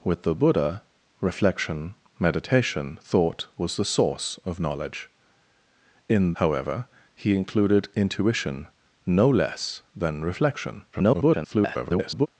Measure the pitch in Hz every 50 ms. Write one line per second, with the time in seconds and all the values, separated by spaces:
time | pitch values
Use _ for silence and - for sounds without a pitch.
0 | _ 92 87 - - 90 80 80 139 165 160 82 73 73 87 104 _ _ _ _
1 | _ _ _ _ - 92 - - 107 95 87 - - - 85 76 76 87 - _
2 | _ _ _ _ 87 85 - 82 - - 131 127 120 - - - 71 69 76 -
3 | _ - - 98 85 82 - - - - _ - 87 85 - - - - - -
4 | 117 76 71 73 - - - - _ 92 87 82 85 76 73 71 76 69 - -
5 | - - _ _ _ _ _ _ _ _ _ _ _ _ _ _ _ _ _ _
6 | _ - 113 101 92 87 82 - 92 80 73 67 67 71 71 113 123 _ _ _
7 | _ _ _ - - 107 101 95 95 - - 110 101 98 104 101 95 - _ 110
8 | 101 95 - - 98 110 113 - - 78 67 67 82 - _ _ _ _ _ _
9 | _ 95 87 92 110 139 135 98 76 - - - - - - - _ _ _ -
10 | 87 80 78 73 78 85 90 - 151 143 - - - - - 104 - _ - -
11 | 92 107 139 87 107 156 160 82 76 - - 107 101 - - - 62 - - -
12 | - - - 120 143 - _